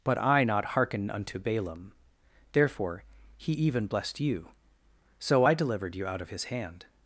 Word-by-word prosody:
"But 130 -2 +2
I 140 +1 +6
not 105 -4 +1
hearken 115 -6 0
unto 100 -2 -6
Balaam; 95 -3 -4 0.6
therefore 145 -12 +2 0.3
he 160 - -2
even 155 -8 +1
blessed 105 0 -3
you; 125 - -2 0.7
so 130 -2 +5
I 150 - +8
delivered 105 - -2
you 95 0 -5
out 95 0 -4
of 90 - -10
his - - -5
hand. 105 -9 -8
110 Hz, 160 wpm, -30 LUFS, 95-135 Hz, 0.7 s, I